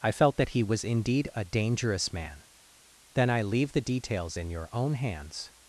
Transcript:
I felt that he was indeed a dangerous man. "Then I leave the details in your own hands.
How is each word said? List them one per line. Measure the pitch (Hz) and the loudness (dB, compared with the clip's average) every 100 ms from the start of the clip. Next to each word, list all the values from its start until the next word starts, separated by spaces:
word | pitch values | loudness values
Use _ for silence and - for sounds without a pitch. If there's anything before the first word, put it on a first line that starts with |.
I | 113 | 0
felt | - 147 - | 4 4 4
that | 131 | 0
he | 123 | 2
was | 104 110 | 2 0
indeed | 101 117 110 131 143 | 2 0 2 0 0
a | 117 | -6
dangerous | 92 117 110 120 120 95 - | -2 0 2 0 0 0 -2
man. | 87 78 73 - - - - - - - | -4 -8 -12 -20 -20 -20 -20 -20 -20 -4
"Then | - 123 | 2 4
I | 120 | 2
leave | 101 120 143 | 2 2 2
the | 151 | 0
details | 120 127 - 101 85 | 0 -4 -2 -4 -2
in | 87 85 | -6 -6
your | 82 80 | -6 -6
own | 117 135 | -2 -2
hands. | 139 127 80 76 - - - | 0 -2 -6 -10 -12 -12 -16